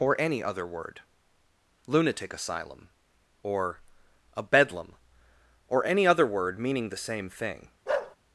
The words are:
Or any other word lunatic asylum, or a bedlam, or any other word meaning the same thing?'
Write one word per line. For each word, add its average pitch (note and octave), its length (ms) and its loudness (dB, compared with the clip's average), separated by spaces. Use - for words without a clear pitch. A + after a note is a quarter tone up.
Or C3+ 180 2
any D3 240 0
other F#2 220 -4
word F2 360 -10
lunatic C#3 480 0
asylum, E2 560 -8
or F#2+ 400 -4
a G#2 80 -6
bedlam, G2 500 4
or B2+ 200 2
any F#3+ 180 2
other E3 220 6
word F#2 320 -2
meaning B2 300 -2
the F#2 80 -8
same G#2 340 -6
thing?' - 380 -8